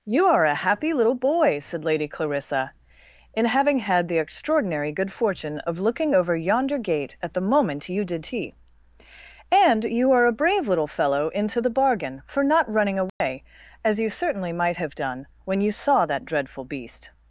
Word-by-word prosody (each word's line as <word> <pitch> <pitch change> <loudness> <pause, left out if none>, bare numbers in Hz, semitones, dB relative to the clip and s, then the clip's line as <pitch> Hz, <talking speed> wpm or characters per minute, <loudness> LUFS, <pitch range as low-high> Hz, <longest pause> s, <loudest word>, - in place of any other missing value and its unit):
You 265 - +2
are 335 - +5
a 145 -1 +3
happy 305 - 0
little 235 -4 +3
boy," 270 - +2
said 155 +2 -1
Lady 155 -2 0
Clarissa," 140 -3 -3 0.6
in 225 +1 +2
having 275 +4 +3
had 185 -7 +1
the 170 -1 -1
extraordinary 160 - -1
good 190 +4 -4
fortune 160 -9 -2
of 170 +2 -5
looking 235 +9 0
over 175 -2 +3
yonder 240 - 0
gate 160 - -3
at 175 - -7
the - - +1
moment 190 - +1
you 190 +3 -2
did; 170 -4 -5
tea - - -5 1.0
and 355 - +5
you 240 +3 +2
are 245 -2 +6
a 240 - +5
brave 345 - +1
little 170 -6 +1
fellow 145 +1 0
into 210 +5 -1
the 250 - +1
bargain 225 - 0
for 280 -1 -1
not 310 +1 +3
running 210 -3 0
away, 185 -8 -3 0.4
as 215 -1 +2
you 225 -1 0
certainly 200 - -1
might 175 0 -1
have 160 -5 -5
done, 130 +1 -5 0.2
when 190 +1 -1
you 210 +1 +1
saw 210 -4 +3
that 140 -3 -3
dreadful 140 -3 -4
beast. 130 -3 -7
195 Hz, 185 wpm, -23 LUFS, 155-250 Hz, 1.0 s, are